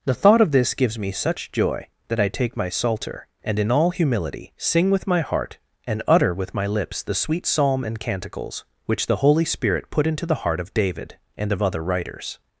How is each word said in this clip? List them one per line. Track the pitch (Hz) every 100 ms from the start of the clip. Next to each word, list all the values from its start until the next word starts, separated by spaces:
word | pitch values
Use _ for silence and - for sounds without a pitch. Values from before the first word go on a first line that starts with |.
"The | -
thought | 123 202 226
of | 190
this | 135 123
gives | - 123 113
me | 98
such | - - 170 -
joy | - 92 62 - _ _
that | 113
I | 101
take | - 123 -
my | 92
Psalter | - 120 110 - - - _
and | - 104
in | 104
all | 127 175
humility | 170 156 113 80 57 - _
sing | - 165 190
with | 190
my | - 175
heart | - 78 58 - _ _
and | - 107 -
utter | 170 110
with | 92 92
my | -
lips | 101 107 87 -
the | -
sweet | 98 - 165
psalm | - - 139 131
and | 113 113
canticles | - 98 - - 57 - _ _ -
which | 113
the | - 107
Holy | 143 151
Spirit | 165 - 113 85 -
put | - 151
into | 156
the | 165 147
heart | 85 82
of | 87
David | - 98 87 90 - _ -
and | 104
of | 95
other | 101 87
writers. | 80 92 - - - - _ _